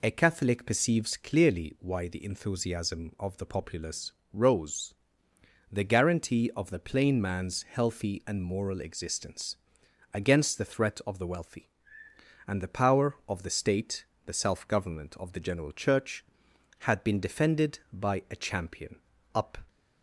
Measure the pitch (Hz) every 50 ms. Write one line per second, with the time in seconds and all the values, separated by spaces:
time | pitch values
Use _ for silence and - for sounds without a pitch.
0 | - 113 - - 165 170 160 - 139 123 120 - - - 107 - - - 113 113
1 | 110 - - - - - - 156 170 156 98 87 80 76 - _ - 90 92 90
2 | 87 87 - - - 101 98 - - 104 95 90 - 90 87 85 85 - 90 82
3 | 82 85 - - 101 98 92 - 95 - - 95 - - - 82 78 80 76 -
4 | - - _ _ _ _ - 104 113 131 123 90 78 73 - - - - _ _
5 | _ _ _ _ _ _ _ _ - _ _ _ _ _ 101 101 101 101 117 117
6 | 135 170 175 160 - - 123 117 117 113 - - 95 - 92 85 _ - - 135
7 | 139 143 135 120 98 92 90 92 92 92 87 - - - - - 120 117 - -
8 | - 104 101 - _ - 104 101 90 87 92 98 101 98 95 92 69 80 - -
9 | 90 85 - - - - - - - - - _ _ _ _ _ _ _ _ _
10 | - _ - 104 101 131 139 151 143 - - - 101 - - - 110 107 - -
11 | - - 95 90 92 87 90 87 82 - - - - _ _ _ _ - - -
12 | - - _ - - - - - - - 101 98 90 92 - - 127 127 135 139
13 | 139 143 - - _ - 101 90 95 123 - - - 110 101 104 110 - - -
14 | - _ _ _ _ - 87 - - 101 95 - - - 107 104 95 90 80 78
15 | 76 - - - 95 90 - 95 85 92 87 85 78 73 - - - 147 135 135
16 | 135 - - - _ _ _ _ _ _ _ _ _ _ _ _ - - 110 95
17 | - 110 107 98 92 117 - - 156 160 160 151 156 151 - - _ _ - 95
18 | 104 101 101 92 - _ - - - - - 92 85 82 - - - - - -
19 | _ _ _ _ _ _ _ 110 - - - - - _ _ _ _ _ _ _